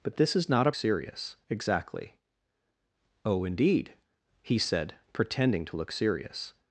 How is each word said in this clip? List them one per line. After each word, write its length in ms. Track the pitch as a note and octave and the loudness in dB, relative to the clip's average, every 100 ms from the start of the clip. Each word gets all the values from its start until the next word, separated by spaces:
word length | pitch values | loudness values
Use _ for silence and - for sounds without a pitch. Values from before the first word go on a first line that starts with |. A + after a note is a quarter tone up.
"But 140 | - - | -6 2
this 180 | D#3 | 2
is 140 | F#3+ E3 | 2 2
not 180 | B2 C#3 | 4 4
a 40 | |
serious 600 | C#3+ A2 F#2+ - - - - _ | 2 0 0 -4 -12 -16 -16 _
exactly." 680 | G#2+ - F2+ - G1+ - _ _ _ _ _ _ _ _ _ _ _ A2 | -4 0 0 -2 -12 -12 _ _ _ _ _ _ _ _ _ _ _ -2
"Oh, 180 | F#2+ | 0
indeed," 500 | F#2 F2+ D#3+ - - - _ _ _ _ | 0 2 2 2 -2 -14 _ _ _ _
he 160 | - A#2 | 0 0
said, 360 | - F2 D#2 - _ | 2 -2 -2 -10 _
pretending 520 | - A2 - C3 F2+ E2 | -4 -2 2 2 2 -4
to 100 | D#2+ | -6
look 160 | E2 | -6
serious. 640 | - A2 D#2+ - - - _ _ | -2 0 0 -6 -14 -16 _ _